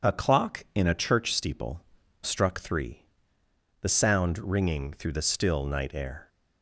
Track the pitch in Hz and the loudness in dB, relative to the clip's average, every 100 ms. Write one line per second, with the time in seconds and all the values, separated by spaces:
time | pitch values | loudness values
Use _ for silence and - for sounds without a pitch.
0 | 104 - - 135 165 - - 104 87 85 | 0 0 4 4 2 -10 -6 2 2 2
1 | - 120 - - - - 58 82 _ _ | 2 2 2 -4 -4 -6 -8 -8 _ _
2 | _ _ - - 95 - - 82 62 - | _ _ -8 0 0 0 -4 -4 -4 -10
3 | _ _ _ _ _ _ _ _ 98 - | _ _ _ _ _ _ _ _ -2 2
4 | 110 98 87 85 - 98 90 76 69 - | 4 4 2 0 0 0 2 0 -4 -6
5 | 87 76 - - 95 76 71 71 67 71 | -4 -2 -2 0 2 2 0 -2 -4 -6
6 | 67 - - _ _ _ | -8 -10 -18 _ _ _